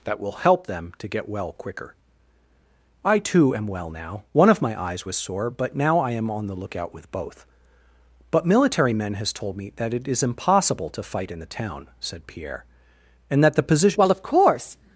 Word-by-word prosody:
That 105 0 -5
will 100 0 -6
help 180 - +3
them 85 0 -9
to - - -9
get - - -6
well - - -6
quicker. - - -12 1.1
I, 210 +2 +4
too, 175 -9 +4
am 105 -1 -5
well 90 -4 -7
now: 80 +6 -11
one 165 +8 +7
of 220 - +5
my 110 -5 -2
eyes 90 0 -6
was 95 -2 -6
sore 100 +6 -4
but 130 +1 -5
now 155 +4 +3
I 130 -8 0
am 110 -1 -3
on 105 -1 -6
the 95 - -9
lookout 95 +2 -8
with - - -19
both. - - -10 0.8
"But - - +2
military 205 - +4
men 105 -1 -3
has 105 -1 -3
told 100 -2 -8
me 100 0 -10
that 115 0 -4
it 120 +2 -5
is 130 -1 0
impossible 180 +10 +2
to - - -9
fight 95 0 -7
in 85 - -11
the 80 - -13
town," - - -9
said - - -9
Pierre, - - -12 0.6
"and 140 +2 +4
that 155 -1 +6
the 155 - +3
position..." 165 +8 +4
"Well, 195 -2 +6
of 190 0 +2
course! 360 - +3
120 Hz, 210 wpm, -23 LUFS, -, 1.1 s, one